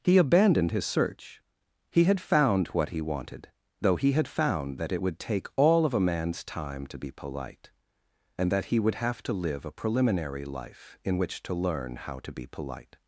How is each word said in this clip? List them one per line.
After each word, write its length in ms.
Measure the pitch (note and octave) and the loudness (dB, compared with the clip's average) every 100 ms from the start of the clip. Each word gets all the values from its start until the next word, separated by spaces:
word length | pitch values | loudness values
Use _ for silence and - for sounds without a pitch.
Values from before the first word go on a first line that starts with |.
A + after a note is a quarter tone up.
He 140 | - F#3 | 6 4
abandoned 540 | C#3+ F3 G#3+ A#2 E2+ | 6 6 6 6 4
his 140 | A2 | 0
search. 560 | - - B2+ - - - _ _ _ _ _ | -2 0 0 -4 -20 -20 _ _ _ _ _
He 140 | E3+ | 4
had 140 | E3+ G3 | 4 2
found 500 | - D#3 C3+ F#2+ F2 | 2 4 4 4 2
what 200 | F2 D2+ | 0 0
he 120 | E2+ | -2
wanted, 480 | D#2 D2 - - - _ _ _ | -2 -4 -6 -14 -16 _ _ _
though 140 | G2+ | 2
he 180 | F2+ C#3 | 4 2
had 140 | C#3 C3+ | 2 -2
found 500 | - D3+ E2+ C#2 C2+ | -2 0 0 -4 -4
that 140 | D#2+ | -4
it 120 | F2 | -2
would 180 | F#2 E2 | -2 -4
take 280 | - G#2 - - | -4 -4 -2 2
all 280 | D3 E3 | 4 4
of 80 | D#3+ | 2
a 80 | A#2+ | 2
man's 440 | F#2 E2+ E2 E2 | 0 0 -2 -6
time 420 | - F2 D2 C#2 C#2 | -8 -8 -6 -8 -10
to 120 | C#2 | -10
be 120 | C#2 | -10
polite, 600 | - C#2+ C#2 B1 - - _ _ _ _ _ _ - | -10 -10 -8 -10 -14 -20 _ _ _ _ _ _ -4
and 140 | F2+ | 0
that 160 | G2 - | 0 0
he 120 | A#2 | 0
would 160 | G#2+ | 0
have 280 | G2 A#2+ A#2+ | -2 -6 -6
to 100 | - | -6
live 320 | G2 F2 C#2+ | -4 -4 -4
a 60 | D2+ | -8
preliminary 760 | - A2+ A#2+ B2 F#2 D2+ C#2 | -6 -4 0 2 0 -4 -8
life 540 | C#2+ C2+ A#1+ - - - | -8 -8 -10 -16 -20 -10
in 120 | - F#2 | -4 -2
which 260 | - - | -2 -6
to 120 | - | -6
learn 420 | F2 F2+ D2+ B1+ B1 | -4 -2 -4 -6 -10
how 220 | - C2+ | -10 -10
to 100 | - | -10
be 160 | C#2 B1+ | -10 -12
polite. 500 | - C#2 B1+ - _ | -10 -8 -10 -14 _